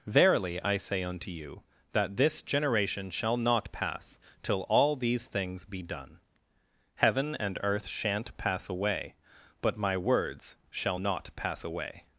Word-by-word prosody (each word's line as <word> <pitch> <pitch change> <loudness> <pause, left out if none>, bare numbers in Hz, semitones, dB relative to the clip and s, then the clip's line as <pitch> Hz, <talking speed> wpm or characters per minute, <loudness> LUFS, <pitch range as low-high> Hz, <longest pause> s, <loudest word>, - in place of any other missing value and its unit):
Verily 90 -1 +5
I 100 0 +2
say 95 -1 -1
unto 90 +1 -5
you, 75 -4 -10 0.3
that 100 -1 +1
this 155 +7 +4
generation 110 -9 +1
shall 110 +6 0
not 120 -2 +2
pass, - - -5 0.2
till - - 0
all 150 +1 +6
these 120 -1 +1
things 95 -2 -4
be 95 -2 -8
done. 85 - -9 0.8
Heaven 145 +3 +3
and 100 -3 -2
earth 100 0 0
shan't 105 +2 -2
pass 95 0 -1
away: 100 +2 -1 0.5
but - - +1
my 100 -2 +1
words 90 - 0
shall 90 - -1
not 95 +1 -2
pass - - -3
away. - - -6
100 Hz, 150 wpm, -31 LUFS, 95-115 Hz, 0.8 s, all